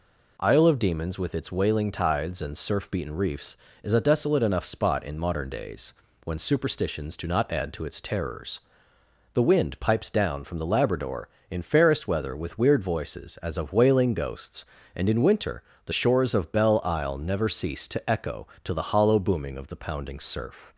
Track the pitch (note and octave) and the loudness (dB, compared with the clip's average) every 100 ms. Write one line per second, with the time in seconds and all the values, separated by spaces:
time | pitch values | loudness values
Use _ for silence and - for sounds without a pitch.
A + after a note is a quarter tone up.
0 | _ _ _ - G2 C#3 E3 C#3 G2+ D#2+ | _ _ _ -2 4 6 6 4 2 0
1 | E2+ F#2 F2 E2 - F#2 G2+ A2 G#2 G2 | -2 -2 -4 -4 -4 0 2 2 0 0
2 | E2+ D2+ D#2+ F2+ D2 D2+ - G2+ - F#2 | 0 0 -2 -6 -6 -6 -2 -2 -2 -6
3 | D2 D#2 F#2+ D2 - - - - G#2 A2+ | -4 -2 -2 -2 -10 -18 -20 -14 0 2
4 | D3 D3+ D3+ D3 A2 F#2 - - G2 C#2 | 4 2 2 0 2 0 -2 -2 0 0
5 | C2+ D2+ F2 D#2 C2 A#1 G#1 G#1+ - _ | -4 -4 -2 -2 -4 -8 -10 -10 -12 _
6 | _ _ - D#2+ - C#3 C3+ - F2 - | _ _ -8 -4 0 0 0 -2 -4 -4
7 | D2+ - E2 F2+ A#2 D2+ C#2 - D2+ - | -8 -6 -2 0 0 -4 -4 -6 -8 -8
8 | - G#2 C#2 A1 - - _ _ _ _ | -4 -4 -4 -8 -12 -12 _ _ _ _
9 | _ _ _ - A#2+ F#3 E2 C2 - A2 | _ _ _ 0 4 4 2 -2 0 0
10 | - G#2 F#2+ C#2+ C2+ E2+ E2 A2 C3+ E2+ | 0 0 0 -2 -6 -6 0 2 2 0
11 | C2+ B1+ - _ _ F2+ - D3+ E3 D3+ | -4 -6 -10 _ _ -8 2 4 6 4
12 | - E2 C2+ C#2 E2+ - B2+ C#3+ F#2+ E2 | 0 -2 -2 -6 -6 2 4 4 2 -2
13 | D2 - - - E2+ E2 D2+ G2+ B2+ C3 | -4 -10 -12 -8 -4 -4 0 4 6 6
14 | B2+ F2+ C2+ G#1+ - - - - - - | 2 0 -4 -6 -10 -12 -14 -20 -14 -2
15 | F#2+ A2 D3 G#3+ - A#1 _ _ - - | 2 4 4 2 -2 -8 _ _ -6 0
16 | B2 B2+ C3 G#2+ E2+ G#2+ A2 G#2+ F2 E2 | 4 4 4 0 0 2 4 4 2 -2
17 | C#2 C#2 D#2+ G2 A2 - F2+ - - - | -2 -4 -2 0 0 -2 -4 -4 -6 -4
18 | - A2+ - G#1+ - - - E2 - G#2 | -2 -2 -2 -8 -12 -12 -6 -4 2 4
19 | G#2+ G#2+ F#2+ E2+ C#2 C2+ C#2 - - D2 | 6 4 2 0 -2 -8 -10 -10 -6 -6
20 | C#2+ C2+ - - B1 - - | -6 -6 -6 -6 -8 -14 -20